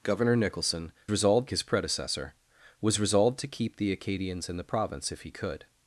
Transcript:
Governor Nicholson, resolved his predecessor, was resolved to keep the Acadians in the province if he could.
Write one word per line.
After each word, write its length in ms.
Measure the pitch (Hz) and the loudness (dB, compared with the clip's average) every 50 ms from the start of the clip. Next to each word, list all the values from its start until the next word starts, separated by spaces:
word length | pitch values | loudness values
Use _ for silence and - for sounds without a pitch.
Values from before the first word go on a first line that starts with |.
| _ | _
Governor 320 | - 101 98 123 120 120 | 0 0 2 4 4 4
Nicholson, 560 | 117 107 92 - 85 82 - - 82 82 - _ _ _ - | 4 4 2 0 -2 -2 -2 -2 -2 -6 -10 _ _ _ -2
resolved 400 | 104 95 101 101 104 123 139 - | 0 4 6 6 6 6 4 0
his 140 | 151 - - | -6 -6 -2
predecessor, 720 | - 123 101 - - - - 69 - - - 69 71 _ _ _ _ _ _ - - _ _ | 0 0 0 0 -2 -4 -4 -4 -6 -6 -6 -6 -10 _ _ _ _ _ _ -20 -20 _ _
was 180 | - 110 101 104 | 0 0 2 2
resolved 400 | 104 95 104 101 104 123 127 - | 0 4 4 6 6 4 2 0
to 80 | - | -10
keep 300 | 139 - - 117 107 _ | -10 -4 -4 -4 -4 _
the 140 | - 104 101 | -2 -2 -2
Acadians 580 | 95 - - - 98 92 95 92 90 90 85 - | -2 -2 -4 -6 -4 -4 -4 -6 -6 -8 -8 -6
in 80 | 87 | -8
the 60 | 87 85 | -8 -6
province 480 | - - 110 104 90 - 71 - - | -4 -2 -2 -2 -4 -6 -8 -8 -8
if 100 | 82 - | -10 -8
he 100 | - - | -12 -16
could. 360 | - - - 92 69 - - _ _ _ _ | -10 -8 -6 -6 -6 -8 -12 _ _ _ _